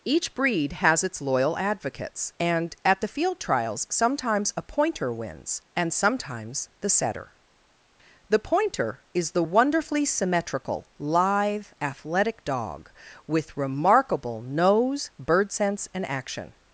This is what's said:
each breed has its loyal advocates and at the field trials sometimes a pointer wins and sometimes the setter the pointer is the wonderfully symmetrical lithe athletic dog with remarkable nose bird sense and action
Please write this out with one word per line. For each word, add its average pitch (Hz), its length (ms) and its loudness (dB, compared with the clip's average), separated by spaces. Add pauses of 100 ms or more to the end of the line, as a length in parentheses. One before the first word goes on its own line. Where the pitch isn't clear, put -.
each 294 300 0
breed 190 400 0
has 165 300 4
its - 180 -6
loyal 135 360 2
advocates - 800 -4
and 170 440 0
at 190 180 4
the 214 60 -2
field 359 320 -2
trials 117 520 -2
sometimes 226 640 0
a 165 60 -6
pointer 294 500 -2
wins 95 480 -8 (140)
and 170 180 0
sometimes 135 760 -4 (140)
the 202 80 -2
setter - 420 -2 (960)
the 214 100 4
pointer 214 760 0
is 175 200 -2
the 175 100 2
wonderfully 285 640 2
symmetrical 170 920 -2
lithe 202 680 0 (120)
athletic 170 640 -2
dog 107 480 -6 (360)
with 156 300 -2
remarkable 143 840 2
nose 196 800 2
bird 175 340 2
sense 202 400 -2
and 185 120 -4
action 143 500 -8 (180)